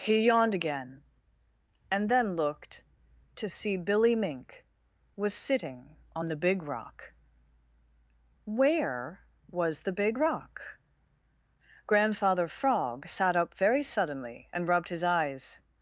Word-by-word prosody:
He 220 Hz, 0 st, +4 dB
yawned 230 Hz, -2 st, +5 dB
again 140 Hz, -5 st, -5 dB, 0.9 s
and 200 Hz, +2 st, +1 dB
then 240 Hz, -7 st, +3 dB
looked 150 Hz, -2 st, -4 dB, 0.5 s
to 215 Hz, -, -5 dB
see 200 Hz, +1 st, -1 dB
Billy 210 Hz, +6 st, +3 dB
Mink 165 Hz, -, -6 dB, 0.5 s
was 205 Hz, +1 st, -1 dB
sitting 150 Hz, -, -1 dB, 0.2 s
on 165 Hz, 0 st, -4 dB
the 160 Hz, -2 st, -5 dB
Big 185 Hz, +1 st, +2 dB
Rock. 145 Hz, -2 st, -10 dB, 1.3 s
Where 215 Hz, -, 0 dB, 0.2 s
was 170 Hz, -4 st, -1 dB
the 195 Hz, -, -3 dB
Big 210 Hz, +5 st, 0 dB
Rock? 315 Hz, +4 st, -2 dB, 1.3 s
Grandfather 205 Hz, -4 st, +3 dB
Frog 165 Hz, -, -1 dB
sat 185 Hz, -2 st, +2 dB
up 170 Hz, -1 st, 0 dB
very 225 Hz, +9 st, +3 dB
suddenly 145 Hz, -, -3 dB
and 175 Hz, 0 st, -3 dB
rubbed 175 Hz, 0 st, +2 dB
his 175 Hz, -1 st, -4 dB
eyes. 160 Hz, -7 st, 0 dB
185 Hz, 120 wpm, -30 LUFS, 155-215 Hz, 1.3 s, yawned